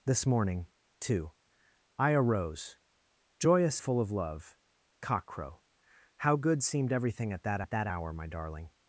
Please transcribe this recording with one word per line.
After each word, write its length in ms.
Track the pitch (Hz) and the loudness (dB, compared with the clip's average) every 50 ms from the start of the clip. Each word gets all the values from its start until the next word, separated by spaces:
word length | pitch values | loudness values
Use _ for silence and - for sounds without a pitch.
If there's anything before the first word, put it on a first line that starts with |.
| _ | _
This 180 | 135 131 - - | 0 0 2 2
morning, 400 | 135 123 117 104 95 90 90 87 - _ _ _ _ _ _ | 2 2 2 2 0 0 -4 -6 -8 _ _ _ _ _ _
too, 340 | - - 117 87 80 82 _ _ _ _ _ _ _ _ _ _ _ _ _ | -2 0 0 0 -2 -6 _ _ _ _ _ _ _ _ _ _ _ _ _
I 180 | - 131 151 151 | 0 2 4 4
arose 680 | 143 131 117 113 101 87 80 80 - - - - _ _ _ _ _ _ _ _ _ _ _ _ | 4 4 4 2 2 0 -2 -6 -8 -12 -16 -16 _ _ _ _ _ _ _ _ _ _ _ _
(joyous 440 | _ - 160 175 180 175 160 131 - | _ 4 4 6 6 4 2 0 -2
full 220 | - 135 123 123 | -2 0 2 2
of 100 | 113 98 | 2 0
love) 480 | 104 98 87 80 78 76 - - - _ _ _ _ _ _ _ _ _ | 0 -2 -2 -4 -6 -8 -12 -16 -20 _ _ _ _ _ _ _ _ _
cockcrow. 600 | - - 123 90 - - - - 76 67 - - _ _ _ _ _ _ - - - _ _ | -4 -2 -2 -2 -2 -6 -10 -10 -10 -10 -12 -18 _ _ _ _ _ _ -20 -20 -20 _ _
How 200 | _ - 147 151 | _ 2 2 2
good 260 | 147 139 160 165 143 | 4 4 2 2 2
seemed 300 | - - - 147 135 120 | 0 -2 0 0 0 2
everything 400 | 131 127 123 120 107 - 117 107 | 0 0 0 -2 -2 -2 -4 -4
at 120 | 98 90 - | -4 -4 -4
that 180 | 107 101 98 | -4 -2 -2
at 120 | 98 - | -4 -2
that 160 | - 110 107 104 | -2 -2 -2 -2
hour, 240 | 92 87 82 82 | -2 -4 -4 -6
my 160 | 80 80 80 80 | -6 -6 -8 -8
darling! 420 | 82 82 80 78 78 78 80 78 _ _ _ | -8 -6 -6 -6 -8 -10 -12 -14 _ _ _